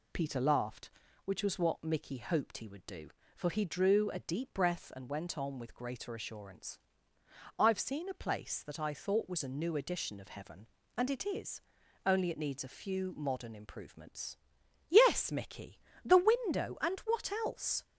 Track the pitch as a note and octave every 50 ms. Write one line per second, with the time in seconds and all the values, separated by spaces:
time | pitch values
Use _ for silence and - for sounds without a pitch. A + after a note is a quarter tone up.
0 | _ _ _ - E3 D3 - C3 C3 D3 D3+ C3 A2 G#2 - - - - _ -
1 | _ _ _ _ _ - G3 - - G3 - - F3 E3 - - - D#3+ D#3 D3+
2 | - - C3+ B2 - - F3+ D3+ - _ - - A#2 G#2 G2 G2 - - F#2+ E2
3 | D2+ D2+ - _ _ _ _ - - F3 - G#3+ G#3 E3 - F3 F#3 F#3+ G3+ G#3
4 | G#3+ G#3+ - - - - - A3+ C4 _ _ - F#3 F3 F3 - - - - C3+
5 | C3 A#2+ C#3+ D#3 E3+ F3 - D#3 C#3 C#3 C#3 B2+ A#2+ - - - B2 A#2+ B2+ A#2+
6 | - - A#2 A2 - - A2+ G#2+ G2+ G2 F2+ F2 - - - _ _ _ _ _
7 | _ _ _ _ _ _ - - - - _ - G3+ A3+ A3 - - - C4+ D4+
8 | E4+ G4 F#4 _ - F#3 C3 G2 - - - - - - D3 - D#3 D3+ D3 -
9 | - - G3+ A3 - - F3+ - - C3 C3 C#3+ E3 E3+ D#3+ D3 C3+ - F3+ -
10 | - - G#2+ G2 F#2+ - - G#2 G2 - D#2+ F2+ A2 _ _ _ _ _ _ -
11 | B3+ B3+ C#4 B3+ - G4+ F#4+ - - - - - _ _ _ _ _ _ _ _
12 | _ F#3+ F#3+ F#3+ F#3 F3 - - D#3 C#3+ C#3 - - B2+ - - - G3 F#3+ F#3+
13 | F#3 F#3 - - D3+ C#3 B2+ B2 - A2+ A2+ G#2 G#2 - - A2+ F2+ C#2+ - -
14 | D#2 - _ - - - - _ _ _ _ _ _ _ _ _ _ _ D#4+ G#4
15 | C5 A#4+ - - - - D3+ C3+ - - - - G#2 - - _ - - - -
16 | - A#3 F4+ F4+ F#4 G#4 A#4 B4+ B4+ G4 B3+ F3 A3 G3+ - - - E4+ F#4+ -
17 | - A4 A4+ - - - G4 A4 A4+ - - - - - - - - _ _